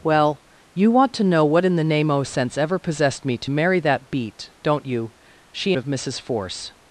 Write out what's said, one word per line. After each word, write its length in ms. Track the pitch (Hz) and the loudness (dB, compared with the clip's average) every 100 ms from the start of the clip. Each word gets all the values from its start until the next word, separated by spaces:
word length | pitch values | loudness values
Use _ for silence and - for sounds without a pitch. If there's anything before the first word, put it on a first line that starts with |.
Well, 400 | 160 156 151 147 _ _ _ | 2 4 2 0 _ _ _
you 160 | 175 214 | 0 4
want 240 | 240 269 | 4 2
to 100 | - | 2
know 220 | 190 165 | 2 4
what 200 | 151 165 | 4 4
in 100 | 185 | 2
the 80 | 170 | 2
name 260 | 156 151 156 | 2 2 2
o' 140 | 143 | 0
sense 340 | 135 - 123 - | -2 -4 -4 -2
ever 220 | 156 185 | -2 -2
possessed 440 | - 151 143 - | -4 0 0 0
me 140 | 135 120 | -6 -4
to 140 | - | -4
marry 320 | 147 170 185 | -2 0 0
that 320 | 151 131 - | 0 -2 -2
beat, 400 | 139 110 - - _ | -6 -6 -10 -20 _
don't 240 | 156 151 135 | -2 -2 -2
you?" 240 | 120 113 _ - - _ | -6 -6 _ -20 -20 _
she 220 | - 202 165 | -6 -2 -2
of 100 | 131 | -2
Missus 340 | 135 - - | -6 -6 -10
Force. 520 | - 117 92 - - - _ | -6 -6 -4 -10 -14 -20 _